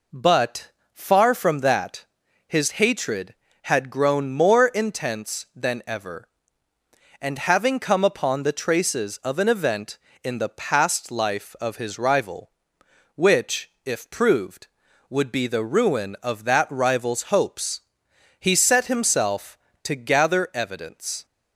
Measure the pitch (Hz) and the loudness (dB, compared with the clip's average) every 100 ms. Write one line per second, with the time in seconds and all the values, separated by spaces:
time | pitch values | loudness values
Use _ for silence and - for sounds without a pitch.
0 | _ 135 165 160 120 - - _ _ - | _ 0 2 4 2 -4 -18 _ _ -20
1 | - 196 233 240 185 147 135 113 90 - | 2 4 6 4 0 2 2 2 -2 -12
2 | _ _ _ _ _ 160 143 - 220 254 | _ _ _ _ _ -2 -2 0 0 0
3 | - 101 90 _ _ _ - 139 131 127 | -4 -6 -8 _ _ _ 0 0 0 0
4 | 143 143 139 135 175 233 247 208 220 - | 2 2 -2 2 4 6 4 0 -4 -4
5 | 139 110 107 - - - 127 123 - 110 | -6 -6 -8 -12 -14 -6 -4 -4 -6 -8
6 | 95 82 _ _ _ _ _ _ _ _ | -8 -14 _ _ _ _ _ _ _ _
7 | _ _ 139 135 - 185 240 262 - 190 | _ _ -8 -4 2 2 2 -2 0 2
8 | 196 - 139 135 143 147 - 165 175 131 | 2 0 -2 0 -2 -4 -2 0 0 -4
9 | 101 - 127 143 208 220 147 107 107 - | -6 -6 -6 0 0 2 0 -2 -8 -18
10 | _ _ 131 120 107 - - 147 170 - | _ _ -8 -4 -4 -6 0 2 2 0
11 | - 117 107 101 - - 117 107 110 101 | -6 -2 -2 -2 -8 -8 -8 -6 -10 -2
12 | 123 139 101 87 - _ _ _ _ _ | 2 2 0 -12 -14 _ _ _ _ _
13 | _ - 185 147 - - - _ - 117 | _ 2 4 4 2 -8 -10 _ -8 -8
14 | - - 233 135 92 - - _ _ _ | -10 0 4 4 0 -14 -20 _ _ _
15 | _ 131 135 131 123 117 110 170 240 123 | _ -2 -2 -2 -2 -2 0 0 2 0
16 | 98 101 120 110 110 135 151 131 127 127 | -4 -8 -6 -4 0 0 0 0 0 0
17 | 120 120 - 202 123 - - - _ _ | -2 -4 0 0 0 -4 -8 -10 _ _
18 | _ _ _ _ 190 180 - 247 240 240 | _ _ _ _ 0 2 4 2 2 -2
19 | - 143 104 101 - _ _ _ - 139 | 0 0 0 -2 -8 _ _ _ -8 -8
20 | 120 139 160 185 180 120 107 92 80 - | 2 4 4 2 -2 -6 -6 -8 -12 -12
21 | - - _ _ _ | -12 -12 _ _ _